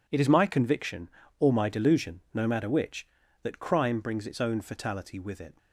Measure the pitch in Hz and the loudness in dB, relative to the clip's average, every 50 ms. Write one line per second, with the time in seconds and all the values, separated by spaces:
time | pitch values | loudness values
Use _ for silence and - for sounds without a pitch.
0 | _ _ - 143 143 131 151 165 202 196 - 143 120 113 147 - - - - 87 | _ _ 0 2 4 6 6 6 4 4 2 0 2 2 0 -2 -2 -10 -10 -10
1 | 87 - _ - - _ _ _ 151 143 123 113 107 104 104 107 107 143 165 139 | -14 -14 _ -20 -20 _ _ _ 4 4 4 4 2 0 0 2 4 4 4 4
2 | - - 87 87 _ _ - 110 110 113 117 113 110 101 135 156 - - - - | 2 -6 -12 -16 _ _ -4 -2 -2 0 -2 -2 -2 -2 -2 -2 -2 -4 -10 -18
3 | - _ _ _ _ _ _ _ _ 117 - _ - - 185 160 135 120 120 113 | -18 _ _ _ _ _ _ _ _ -10 -10 _ -4 0 0 2 2 2 0 -2
4 | 104 120 110 107 104 110 - - 123 117 113 110 - - 110 - - 117 101 98 | -4 -4 -6 -6 -6 -8 -4 -4 -2 -2 -2 -4 -4 -8 -14 -8 -6 -6 -6 -6
5 | 90 - - 95 90 101 98 - 85 78 - _ _ _ | -10 -12 -14 -10 -10 -10 -10 -10 -14 -18 -20 _ _ _